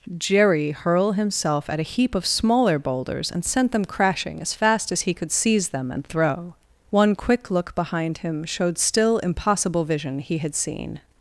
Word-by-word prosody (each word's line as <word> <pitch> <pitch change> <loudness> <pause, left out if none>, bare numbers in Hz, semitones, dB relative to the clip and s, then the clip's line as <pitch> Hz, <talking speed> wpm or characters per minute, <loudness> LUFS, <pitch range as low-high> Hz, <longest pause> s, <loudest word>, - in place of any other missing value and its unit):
Jerry 175 -4 +3
hurl 175 +8 +1
himself 190 -8 -1
at 155 - -3
a - - 0
heap 250 +8 -1
of 185 -2 -2
smaller 225 - +3
boulders 130 -2 -4
and 175 -1 -4
sent 255 +2 +1
them 215 -4 0
crashing 190 -2 -1
as 170 - -3
fast 220 -1 +2
as 180 - +1
he 180 - -1
could 170 -2 -9
seize 215 -4 +3
them 130 -2 -6
and 135 +2 -7
throw. 160 +1 -2 0.3
One 210 0 +4
quick 245 +2 -1
look 175 -1 -2
behind 165 -2 -3
him 160 -2 -6
showed 175 0 -2
still 225 0 +4
impossible 180 -1 0
vision 150 -4 -4
he 165 +2 -4
had 155 -2 -6
seen. - - -4
175 Hz, 180 wpm, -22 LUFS, 160-205 Hz, 0.3 s, One